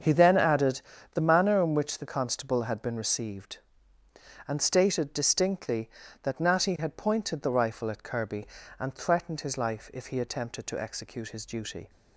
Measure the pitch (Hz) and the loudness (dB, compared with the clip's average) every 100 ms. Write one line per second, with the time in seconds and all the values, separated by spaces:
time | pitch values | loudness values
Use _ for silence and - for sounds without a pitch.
0 | 160 151 175 185 160 143 135 127 - - | 2 8 8 8 4 4 2 0 -10 -20
1 | - - 160 165 196 202 170 151 147 - | -6 0 4 4 6 4 4 2 -2 -6
2 | 139 147 123 - 135 123 117 110 123 117 | -6 -4 -4 -6 -2 -2 0 -4 -4 -4
3 | 110 - 113 98 - - _ _ _ _ | -4 -4 -4 -8 -12 -20 _ _ _ _
4 | _ - - - - 147 - 185 190 180 | _ -20 -20 -18 -6 -2 2 4 4 2
5 | 143 - 143 - 185 196 - 113 113 - | -2 -2 0 2 0 0 -2 -2 -4 -14
6 | - - 139 - 170 185 - 175 151 - | -20 -6 -6 0 2 2 0 -2 -6 -4
7 | 214 220 208 151 143 123 113 - 113 104 | -2 -2 -4 -4 0 2 0 -2 -6 -6
8 | - 123 107 104 104 - - - 131 - | -6 -6 -4 -6 -10 -18 -20 -8 -8 -6
9 | - 170 - 156 139 135 117 110 - 127 | 0 0 0 -8 -6 -4 -4 -4 -10 -14
10 | - 127 120 - 117 - - - 110 - | -6 -6 -4 -6 -6 -8 -8 -8 -8 -10
11 | - - 113 110 - 117 107 85 - _ | -12 -10 -10 -12 -8 -8 -8 -10 -14 _
12 | _ | _